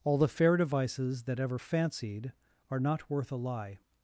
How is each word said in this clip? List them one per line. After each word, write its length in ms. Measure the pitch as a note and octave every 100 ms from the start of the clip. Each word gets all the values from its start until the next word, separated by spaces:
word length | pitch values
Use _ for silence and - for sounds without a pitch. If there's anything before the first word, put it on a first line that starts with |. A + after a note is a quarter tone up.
All 140 | D3 C#3+
the 100 | D3+
fair 300 | - E3 F3
devices 640 | E3 C#3 C3 - B2+ C3
that 160 | A#2 B2
ever 200 | C3 B2
fancied, 720 | - E3 E3 - A2 G#2 B2+ - _ _ _
are 100 | C3+
not 300 | C#3 D#3 -
worth 220 | C#3+ B2+
a 40 | B2+
lie. 420 | B2 A#2+ G2+ G2 _ _